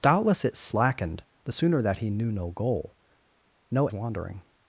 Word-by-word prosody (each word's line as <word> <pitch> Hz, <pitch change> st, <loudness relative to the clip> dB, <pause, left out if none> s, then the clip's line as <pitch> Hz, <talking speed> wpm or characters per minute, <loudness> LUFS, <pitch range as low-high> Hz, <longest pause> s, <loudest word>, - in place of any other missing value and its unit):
Doubtless 200 Hz, -1 st, +5 dB
it 130 Hz, -, 0 dB
slackened 115 Hz, -7 st, +1 dB, 0.2 s
the 135 Hz, -, -6 dB
sooner 160 Hz, +1 st, +3 dB
that 100 Hz, -3 st, 0 dB
he 110 Hz, -, -3 dB
knew 110 Hz, +2 st, -2 dB
no 90 Hz, -4 st, -5 dB
goal, -, -, -3 dB, 0.8 s
no 135 Hz, +3 st, +2 dB
wandering. 100 Hz, -3 st, -7 dB
115 Hz, 155 wpm, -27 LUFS, 100-135 Hz, 0.8 s, Doubtless